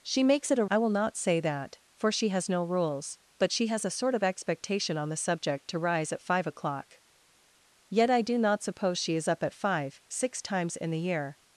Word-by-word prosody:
She 265 - +2
makes 280 +2 +4
it 275 - +4
a 220 - +4
I 210 +2 +4
will 230 -1 +3
not 210 +2 +1
say 175 -4 +2
that, 145 -5 -4 0.2
for 215 0 +1
she 220 0 +2
has 185 -1 -1
no 175 -1 +1
rules, 165 -5 -2 0.2
but 190 -1 +3
she 235 -2 +2
has 220 -2 -1
a 190 - -2
sort 255 +6 +1
of 205 - -2
expectation 185 -1 -1
on 150 0 -3
the 155 - -4
subject 155 -4 -1
to 170 - -3
rise 165 -2 0
at - - -5
five 180 -2 +1
o'clock. 145 -2 -6 0.9
Yet 230 +4 +4
I 245 -2 +6
do 240 +2 0
not 210 -1 +3
suppose 185 -3 -1
she 170 - 0
is 160 0 -2
up 165 -1 +1
at - - -1
five, 160 -9 -2
six 255 0 -2
times 175 -4 -2
in 165 - -5
the 160 0 -2
year. 155 -5 -3
180 Hz, 230 wpm, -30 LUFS, 165-215 Hz, 0.9 s, I